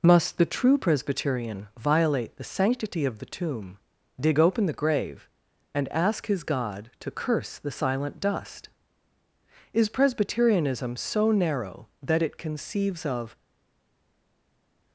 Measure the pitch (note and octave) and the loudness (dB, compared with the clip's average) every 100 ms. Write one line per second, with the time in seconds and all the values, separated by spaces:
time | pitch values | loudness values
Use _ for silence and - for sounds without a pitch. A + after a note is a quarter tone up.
0 | E3 F3 - - E3+ - B3+ C#4 F3+ D3 | 8 6 4 0 0 4 4 4 2 0
1 | - C3 C#3+ B2+ A#2 G2+ G#2 - C3+ D#3 | 0 -2 -2 -2 -4 -6 -10 -4 2 4
2 | D#3+ C#3 A#2 - - - G3+ B3+ G#3+ E3+ | 4 0 -4 -10 -10 0 0 2 -4 -2
3 | C#3 G#2+ - - E3+ B2 F#2+ G2 _ _ | -2 -4 -12 -6 -4 -4 -8 -14 _ _
4 | _ - D3+ D3+ E3 F#3 F#3+ - D#3 D3 | _ -2 0 4 4 4 -2 0 0 0
5 | F2+ C2+ _ _ _ _ _ C#3+ C#3 D#3+ | -2 -8 _ _ _ _ _ -4 -2 0
6 | F3+ A3 - F#3+ - C3+ A2+ G2 A2+ _ | 0 -2 -4 -4 -2 -2 -2 -6 -12 _
7 | - - - G3 G#2+ - C#3+ - C#3 C3+ | -10 -6 -2 -2 -2 -8 -8 -2 -2 0
8 | D3 - G3 F3 - - - _ _ _ | -4 -2 -2 -2 -8 -18 -20 _ _ _
9 | _ _ _ _ _ - _ A3+ G#3+ - | _ _ _ _ _ -20 _ 0 2 2
10 | C#4 A#3 G3+ - A#3+ G3 C#3+ B2+ B2 A#2+ | 2 2 -2 2 4 4 2 -2 -4 -6
11 | - G#3+ A3 G#3 E3+ C#3 G2 - - _ | -4 0 2 2 2 -2 -4 -10 -16 _
12 | C3 D#3+ D#3 - D#3+ D3+ - G3+ G3 F3 | 0 2 0 -2 -6 -6 -6 -2 -2 -2
13 | D3+ B2 A#2 - _ _ _ _ _ _ | -4 -4 -6 -12 _ _ _ _ _ _
14 | _ _ _ _ _ _ _ _ _ | _ _ _ _ _ _ _ _ _